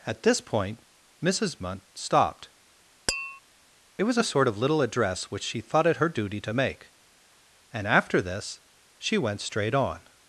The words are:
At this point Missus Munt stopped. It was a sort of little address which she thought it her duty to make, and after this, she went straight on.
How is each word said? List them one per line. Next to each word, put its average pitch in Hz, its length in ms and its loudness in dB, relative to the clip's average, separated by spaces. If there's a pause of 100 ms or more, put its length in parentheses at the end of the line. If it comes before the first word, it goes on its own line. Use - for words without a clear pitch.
At 113 180 -8
this 240 180 4
point 107 380 -2 (400)
Missus 190 360 0
Munt 95 260 -8 (120)
stopped. - 540 0 (1500)
It - 80 0
was - 140 2
a 110 60 2
sort 135 240 4
of 101 100 -2
little 143 240 2
address 107 480 0
which 101 140 -6
she - 180 -6
thought 160 240 2
it 156 100 4
her 165 140 2
duty 104 320 -4
to 110 100 -6
make, 110 420 -2 (800)
and 104 140 -6
after 151 340 4
this, 95 400 -8 (380)
she - 200 -2
went 104 220 -2
straight 110 360 -2
on. 107 340 -2 (200)